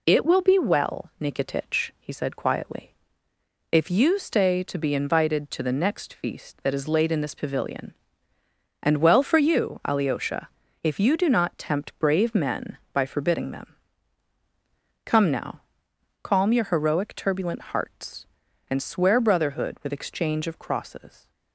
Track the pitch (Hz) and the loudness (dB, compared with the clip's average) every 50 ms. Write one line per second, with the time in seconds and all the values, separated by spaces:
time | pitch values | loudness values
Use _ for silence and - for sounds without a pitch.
0 | _ - 185 277 - 320 359 381 359 - 381 392 294 196 170 147 - - - - | _ 4 4 4 4 4 2 4 4 4 4 4 4 2 2 2 2 0 -4 -8
1 | - - _ _ 147 143 - - 139 - - - - _ - - - - _ _ | -12 -14 _ _ -6 -4 -2 -2 -4 -2 -4 -6 -6 _ -6 -4 -4 -6 _ _
2 | _ - 139 - 143 135 - - - 127 135 - - - - - - _ _ _ | _ -12 -8 -6 -6 -6 -6 -2 0 0 0 0 -4 -8 -10 -12 -12 _ _ _
3 | _ _ _ _ _ _ _ _ _ _ _ _ _ _ - 165 151 - 180 190 | _ _ _ _ _ _ _ _ _ _ _ _ _ _ 0 0 2 2 0 2
4 | 262 320 381 403 - - - 214 190 185 180 180 185 - - 160 151 147 143 139 | 2 2 2 0 -4 -2 0 2 2 2 2 0 -4 -6 -6 -4 -2 -2 -2 -2
5 | 143 139 170 160 160 156 156 147 147 - - - 123 127 127 139 170 202 202 - | 0 0 2 2 2 2 0 -2 -4 -6 -8 -4 -2 -2 0 0 0 -2 -4 -6
6 | - - - _ - 117 - 147 - - - _ _ 139 135 139 139 156 156 156 | -14 -18 -14 _ -6 -6 -6 -8 -16 -20 -20 _ _ -2 -2 -2 -2 0 0 2
7 | 160 160 165 151 147 147 - - - 139 139 131 - - - - - - - _ | 2 2 0 -2 -2 -4 -6 -8 -6 -4 -2 -4 -4 -4 -8 -10 -12 -14 -18 _
8 | _ _ _ _ _ _ _ _ _ _ _ _ _ _ _ _ - 151 151 143 | _ _ _ _ _ _ _ _ _ _ _ _ _ _ _ _ 0 2 2 6
9 | 151 165 185 247 285 - - 320 285 311 339 233 139 - - - - - 143 143 | 6 6 6 6 4 4 2 2 4 4 2 2 0 -2 -6 -6 -4 -2 0 0
10 | 139 135 123 - - - - - - - _ _ _ _ _ _ - 156 147 - | 0 0 -2 -2 -4 -6 -6 -8 -8 -12 _ _ _ _ _ _ -4 -4 0 2
11 | 196 247 311 320 359 330 240 185 175 175 _ - - - 151 143 - - _ _ | 2 2 2 2 2 2 4 2 2 0 _ -12 -4 -2 -2 -2 -2 -8 _ _
12 | - 147 151 175 220 226 - 196 147 131 104 64 - - - - _ _ _ 139 | 2 2 4 4 2 2 2 0 0 0 -2 -4 -6 -10 -14 -16 _ _ _ -2
13 | 135 - - 147 143 170 165 143 135 135 131 - - _ _ _ _ _ _ _ | -2 0 -2 -2 0 0 -2 -2 -4 -8 -8 -12 -14 _ _ _ _ _ _ _
14 | _ _ _ _ _ _ _ _ _ _ _ _ _ _ _ _ _ _ _ _ | _ _ _ _ _ _ _ _ _ _ _ _ _ _ _ _ _ _ _ _
15 | _ - - 220 208 170 135 113 - - - - _ _ _ _ _ _ _ _ | _ 2 4 4 4 4 2 -2 -4 -8 -12 -14 _ _ _ _ _ _ _ _
16 | _ _ _ _ _ - 202 190 196 208 240 240 214 - 180 156 151 156 151 175 | _ _ _ _ _ 0 0 2 2 2 2 0 0 0 -2 0 0 0 0 0
17 | 208 - - - - 202 190 185 180 175 165 - - - - 110 - - _ _ | -2 -4 -10 -4 -4 -4 -2 -2 -4 -6 -6 -6 -10 -4 -4 -4 -4 -4 _ _
18 | - - - - - _ _ _ _ _ _ _ _ _ 135 135 - - - - | -18 -16 -16 -18 -20 _ _ _ _ _ _ _ _ _ -4 -4 -4 -6 -4 0
19 | 180 185 214 254 233 220 190 170 160 143 131 127 113 85 - - - 139 139 - | 2 2 4 4 4 2 2 2 2 -2 -2 -4 -6 -6 -6 -8 -6 -8 -6 -6
20 | - - - - 170 156 156 156 151 165 165 _ - - 139 113 - - - - | -8 -12 -6 -4 -2 -2 -2 -2 -4 -6 -10 _ -6 -4 -4 -4 -4 -8 -18 -18
21 | - - - - _ _ _ _ _ _ | -18 -18 -20 -20 _ _ _ _ _ _